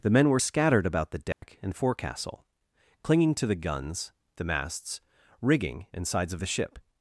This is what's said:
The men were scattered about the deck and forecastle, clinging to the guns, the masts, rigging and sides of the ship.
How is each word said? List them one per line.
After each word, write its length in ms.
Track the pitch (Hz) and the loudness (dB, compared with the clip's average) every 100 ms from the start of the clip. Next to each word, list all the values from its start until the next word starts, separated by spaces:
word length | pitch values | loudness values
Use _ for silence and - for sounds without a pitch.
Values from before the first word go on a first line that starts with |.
The 80 | 107 | 6
men 200 | 120 147 | 6 6
were 100 | 131 | 4
scattered 500 | - 151 156 117 90 | 2 2 4 4 2
about 240 | 80 82 | 0 -2
the 80 | 76 | -6
deck 400 | - - - - | -6 -8 -10 -10
and 140 | 98 | -8
forecastle, 720 | - 127 - 71 - - - _ _ _ _ _ _ | -2 -2 -2 -6 -8 -10 -12 _ _ _ _ _ _
clinging 320 | - 160 160 | 2 4 4
to 120 | 147 113 | 2 0
the 80 | |
guns, 580 | 92 82 69 69 85 - _ _ - | 0 -2 -4 -6 -8 -12 _ _ -8
the 80 | |
masts, 560 | 85 76 71 - - - _ _ _ _ | -4 -2 -4 -10 -12 -14 _ _ _ _
rigging 460 | 120 151 82 60 - | 2 2 0 -6 -12
and 140 | 87 90 | -8 -4
sides 260 | 92 87 | -2 -2
of 80 | 90 | -4
the 80 | 92 | -4
ship. 320 | - - - _ _ | -4 -4 -8 _ _